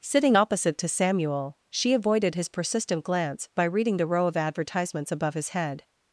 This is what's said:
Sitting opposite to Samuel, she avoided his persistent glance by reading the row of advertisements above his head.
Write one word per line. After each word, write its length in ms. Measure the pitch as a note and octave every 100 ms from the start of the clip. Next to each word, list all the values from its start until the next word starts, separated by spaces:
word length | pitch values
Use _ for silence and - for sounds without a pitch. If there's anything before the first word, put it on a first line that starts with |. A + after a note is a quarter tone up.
Sitting 320 | - C#4 C#4
opposite 460 | G#3 G#3+ G3+ E3+ D#3
to 80 | E3
Samuel, 720 | - F#3 F#3+ D3+ C#3+ C#3 - _
she 240 | - B3
avoided 440 | B3+ G#3+ G#3+ F#3+ E3+
his 120 | E3+
persistent 540 | - E3+ A3+ - E3
glance 460 | E3 F3+ D#3 C#3 - -
by 80 |
reading 320 | E3+ G3 A3+ F#3
the 100 | E3
row 220 | F3 F3+
of 80 | E3
advertisements 760 | D#3 D#3 D3+ F#3 F3+ D#3 D3
above 240 | D3+ D#3
his 140 | D#3 D3
head. 320 | F#3 D#3 C#3 _ _ _